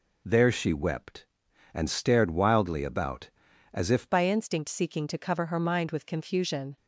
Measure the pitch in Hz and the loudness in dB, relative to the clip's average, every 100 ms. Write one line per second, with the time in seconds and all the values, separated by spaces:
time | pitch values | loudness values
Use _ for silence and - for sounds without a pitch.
0 | _ _ 98 113 123 - 104 76 85 64 | _ _ 0 4 4 4 -2 0 -2 -4
1 | - - _ _ _ _ _ - 80 - | -10 -20 _ _ _ _ _ -4 -2 0
2 | - 120 101 82 101 113 87 78 71 65 | 4 4 4 4 4 4 2 -2 -4 -4
3 | 69 65 - _ _ _ _ - 90 123 | -4 -8 -14 _ _ _ _ -6 0 0
4 | - 180 180 214 - 165 151 - 170 - | 2 0 2 0 -2 -4 -4 -4 -4 -4
5 | 147 165 - 175 165 170 170 175 165 151 | -6 -6 -4 -4 -2 -2 -2 -2 -4 -6
6 | - 160 - 185 180 147 135 139 | -6 -8 -4 -4 -2 -4 -8 -12